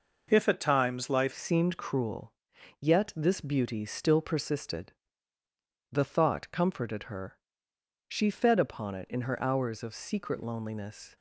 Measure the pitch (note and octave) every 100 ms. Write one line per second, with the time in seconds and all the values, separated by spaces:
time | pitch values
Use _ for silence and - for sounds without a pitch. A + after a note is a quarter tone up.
0 | _ _ _ G#3+ G#3+ F3+ - C#3 B2+ B2
1 | - C3 C3+ - - E3+ F3 E3+ - C3+
2 | A2+ G2 - _ _ _ - _ C#3+ E3+
3 | G#3 D#3+ D#3 G3 C#3 C#3 B2 A2 G#2+ -
4 | - D#3 - D3+ - D3 - E2 F#2+ _
5 | _ _ _ _ _ _ _ _ _ C#3
6 | C#3 - D#3 F#2+ - - F3 - A2+ G#2+
7 | - G2 F#2+ _ _ _ _ _ _ _
8 | _ - G#3+ - A#3+ A3 D3 - G#2 F#2+
9 | - B2 A#2+ B2+ C3 C3+ B2 A2 A#2 -
10 | - G#3 - - A2+ A2+ A2 G#2+ G2+ -
11 | - _